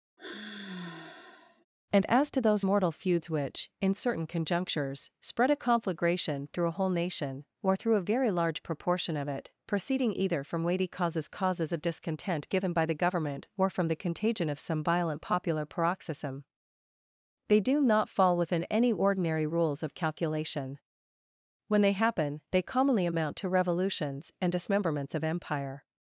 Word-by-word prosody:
And 200 -1 +5
as 270 +5 +4
to 265 - +1
those 210 -3 +3
mortal 195 -2 +3
feuds 170 0 -1
which, 145 -4 -2
in 195 0 +2
certain 205 -6 -1
conjunctures, 160 -4 -2
spread 250 +5 +2
a - - +3
conflagration 175 - +1
through 175 -1 0
a 165 - -2
whole 190 0 0
nation, 160 -6 -1 0.2
or 190 -1 +3
through 225 +3 +2
a 200 0 -2
very 245 0 +3
large 170 -3 -1
proportion 170 0 -1
of 145 0 -4
it, 135 -1 -7 0.2
proceeding 225 +2 +1
either 175 -7 0
from 165 +3 -4
weighty 185 +2 +1
causes 170 -4 -2
causes 180 -4 -1
of 165 - -3
discontent 165 -1 -2
given 185 -2 0
by 165 -1 +2
the 165 - 0
government 155 -4 -1
or 190 -1 +2
from 180 -2 -1
the 160 - 0
contagion 180 +1 -1
of 145 0 -4
some 155 -2 -1
violent 170 -2 0
popular 165 -4 -1
paroxysm, 155 -5 -3 1.0
they 210 0 +7
do 265 +8 +2
not 215 -6 +4
fall 185 -2 +4
within 175 0 0
any 235 +3 +3
ordinary 185 -7 +1
rules 160 -2 0
of 155 - -4
calculation. 155 -4 -2 0.9
When 210 -1 +4
they 200 0 +5
happen, 165 -9 0
they 185 -1 +3
commonly 255 -4 +2
amount 165 -3 -1
to 190 - -2
revolutions 175 -5 0
and 180 -1 +2
dismemberments 175 -6 0
of 160 - -3
empire. 145 -4 -4
175 Hz, 155 wpm, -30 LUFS, 155-195 Hz, 1.0 s, they